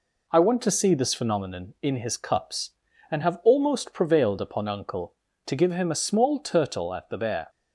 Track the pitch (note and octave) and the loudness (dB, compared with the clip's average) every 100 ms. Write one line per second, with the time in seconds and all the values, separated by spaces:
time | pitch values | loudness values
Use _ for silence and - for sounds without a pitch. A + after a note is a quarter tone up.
0 | _ _ _ E3 F#3 A#3+ G#3+ - G3 D3+ | _ _ _ 4 4 2 0 2 2 2
1 | B2+ - A#2 G#2+ F#2+ F2+ F#2+ - D3 C3 | 0 -2 -2 -2 -4 -10 -14 -6 -4 -4
2 | A#2+ - - - - - - _ _ _ | -6 -8 -2 -2 -2 -10 -10 _ _ _
3 | _ D#3 E3+ F3+ A3+ C#4 C#4+ C4+ - - | _ -4 -4 2 4 4 2 -2 -6 -4
4 | E3+ D#3+ A2+ F#2+ G2 G#2+ G#2 G2+ F#2+ F#2+ | 2 4 4 0 -4 -4 -4 -6 -6 -8
5 | E2+ _ _ _ - C#3 F3+ F3 F3+ D3 | -10 _ _ _ -8 0 0 2 -4 -4
6 | - G#3 C4 D4 - E3+ D3 - F2 F2+ | -2 2 2 0 0 0 0 -4 -6 -8
7 | - G2+ A2 F2+ D#2+ _ _ | -8 -6 -4 -4 -8 _ _